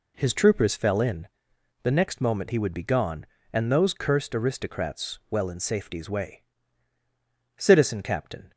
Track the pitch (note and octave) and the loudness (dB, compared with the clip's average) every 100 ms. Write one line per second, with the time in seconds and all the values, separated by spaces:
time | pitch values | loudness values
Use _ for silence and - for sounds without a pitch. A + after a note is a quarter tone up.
0 | _ - C3+ - G#3 - A2 - G#2+ G2 | _ -4 -2 4 4 6 2 2 0 2
1 | B2 E2+ - _ _ _ _ _ B2 C#3+ | 0 -2 -10 _ _ _ _ _ 0 2
2 | F#3+ - B2 G#2 F#2 A#2 G2+ E2+ E2 B2+ | 0 0 -2 -2 -2 -2 -2 -4 -2 0
3 | F#2+ D#2 - _ _ A2+ A2+ C#3+ F#3 - | 0 -6 -14 _ _ -2 2 2 2 0
4 | - C#3+ - A#2 B2 - F#2+ - D#2+ - | 0 0 0 -2 -2 -4 -8 -6 -6 -6
5 | - - _ G#2+ F#2 F2 - G#2+ - E2+ | -12 -14 _ -4 -4 -6 -4 -6 -6 -10
6 | D#2+ G2+ F#2+ - _ _ _ _ _ _ | -6 -6 -6 -12 _ _ _ _ _ _
7 | _ _ _ _ _ _ - F3+ C3 A2 | _ _ _ _ _ _ 6 6 6 -4
8 | - F2 - - - | -6 -6 -6 -18 -18